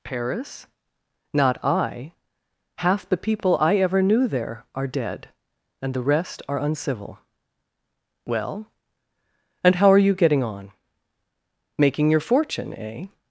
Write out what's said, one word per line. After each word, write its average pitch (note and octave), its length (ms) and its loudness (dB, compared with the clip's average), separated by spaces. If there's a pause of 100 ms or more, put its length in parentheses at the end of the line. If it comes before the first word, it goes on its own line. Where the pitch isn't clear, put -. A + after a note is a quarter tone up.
"Paris? C3 640 -6 (640)
Not C3+ 300 2
I! C#3 500 -2 (680)
Half F#3+ 280 0
the F3+ 100 0
people F#3+ 420 0
I D#3+ 180 2
ever F#3+ 240 2
knew A3 260 2
there A#2 460 -4
are C3+ 140 -4
dead, A#2+ 420 -6 (520)
and C3 120 -4
the B2+ 80 -2
rest D3 480 0
are C#3+ 80 -2
uncivil. C#3 640 -4 (1040)
Well, A#2+ 420 -4 (960)
and F3+ 120 6
how G3 160 6
are G3 60 8
you G3 180 4
getting D3 280 4
on? G2+ 280 -8 (1040)
Making D3 320 2
your D#3 100 4
fortune, D3 540 -2
eh?" A2 340 -10 (240)